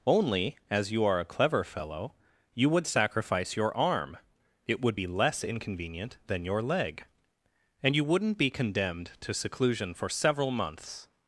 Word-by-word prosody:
Only, 140 - +3
as 105 0 0
you 110 0 +2
are 100 -4 +4
a 85 - -3
clever - - +2
fellow, 75 0 -9 0.4
you 135 +4 +5
would 170 0 +3
sacrifice 105 -6 +1
your 110 0 0
arm; - - +1 0.5
it - - -1
would 120 -3 +2
be 95 -3 -4
less 110 +12 +1
inconvenient 105 -1 -7
than 95 -5 -3
your 100 +4 0
leg; 120 - -2 0.8
and 135 +2 +5
you 150 - +4
wouldn't 200 +7 +2
be 145 -4 +4
condemned 95 -9 -2
to - - -5
seclusion 115 -8 -1
for - - -5
several 145 -4 +2
months." 100 -11 -6
110 Hz, 160 wpm, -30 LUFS, 95-135 Hz, 0.8 s, you